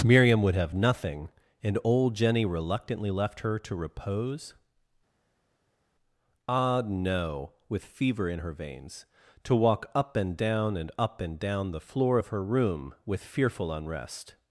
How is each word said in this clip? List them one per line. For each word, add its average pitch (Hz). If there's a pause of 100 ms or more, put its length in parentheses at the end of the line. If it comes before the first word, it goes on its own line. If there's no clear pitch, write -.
Miriam 120
would 95
have 85
nothing, 90 (340)
and 104
old 123
Jenny 113
reluctantly 95
left 98
her 110
to -
repose? 101 (2000)
Ah, 127
no! 92 (140)
with 104
fever 110
in 87
her 82
veins, 71 (380)
to 131
walk 113
up -
and 95
down 110
and 80
up -
and 80
down 98
the 80
floor 127
of 113
her 104
room 95 (100)
with 98
fearful 104
unrest. 78 (140)